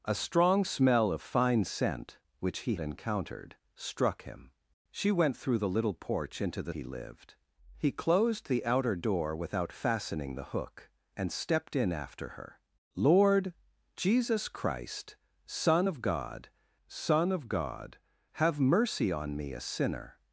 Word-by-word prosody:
A 105 - -1
strong 180 - +4
smell 120 - +4
of - - -3
fine 125 -3 +3
scent, - - -3 0.2
which 95 +2 -3
he 115 - -1
encountered, 75 -3 -5 0.2
struck - - -1
him. - - -15 0.4
She 205 - +1
went 170 -9 +3
through 125 -3 0
the 105 -2 0
little 110 +1 0
porch - - -5
into - - -2
the 85 - -7
he 80 -4 -6
lived. 65 +1 -12 0.4
He 145 - +1
closed 210 - +1
the 125 -2 +1
outer 120 -2 +2
door 85 -5 -1
without 85 +1 -3
fastening 80 - -3
the 70 - -6
hook, - - -8 0.3
and 95 -3 -3
stepped 160 -2 -1
in 120 -10 +2
after 75 -4 -8
her. - - -14 0.4
'Lord 195 +3 +5 0.4
Jesus 225 +2 +2
Christ, - - -5 0.3
Son 170 +3 +3
of 185 -9 -1
God 80 - -3 0.4
Son 160 +4 +1
of 175 -10 -2
God, 70 - -5 0.3
have 155 -2 +1
mercy 170 - +3
on 75 -3 -3
me 70 -2 -6
a - - -9
sinner! - - -3
120 Hz, 150 wpm, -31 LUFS, -, 0.4 s, Lord